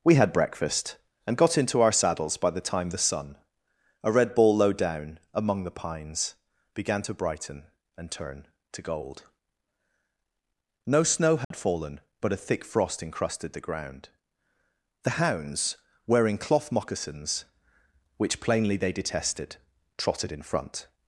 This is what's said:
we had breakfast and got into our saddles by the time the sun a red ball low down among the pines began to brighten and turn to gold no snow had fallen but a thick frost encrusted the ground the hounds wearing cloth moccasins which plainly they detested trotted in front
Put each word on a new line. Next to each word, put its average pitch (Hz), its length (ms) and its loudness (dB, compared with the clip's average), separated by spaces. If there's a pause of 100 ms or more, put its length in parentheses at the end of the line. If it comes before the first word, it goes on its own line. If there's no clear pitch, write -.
we 165 120 8
had 107 180 6
breakfast - 640 -2 (300)
and 117 100 -2
got 165 220 4
into 127 200 0
our 113 120 6
saddles 82 440 0
by 92 140 0
the 87 120 -4
time 90 280 -4
the 87 80 -6
sun 71 380 -4 (680)
a 107 80 2
red 117 220 4
ball 110 240 8
low 101 160 6
down 80 460 -4 (120)
among 101 320 -2
the 90 140 -8
pines 78 560 -6 (400)
began 101 300 -2
to 107 120 -8
brighten 78 520 -6 (320)
and 85 120 -12
turn 71 380 -10 (260)
to - 80 -12
gold 76 440 -8 (1600)
no 147 160 6
snow 160 320 4
had 127 220 -6
fallen 80 420 -2 (220)
but 104 120 0
a 95 40 -2
thick - 260 -2
frost - 400 0
encrusted 82 500 -6
the 76 80 -10
ground 73 480 -10 (920)
the 120 160 0
hounds 80 580 -2 (300)
wearing 113 300 4
cloth - 340 0
moccasins 76 760 -6 (720)
which - 240 -2
plainly 110 360 2
they 92 160 -2
detested - 640 -6 (400)
trotted - 340 -4
in 73 120 -10
front - 460 -6 (180)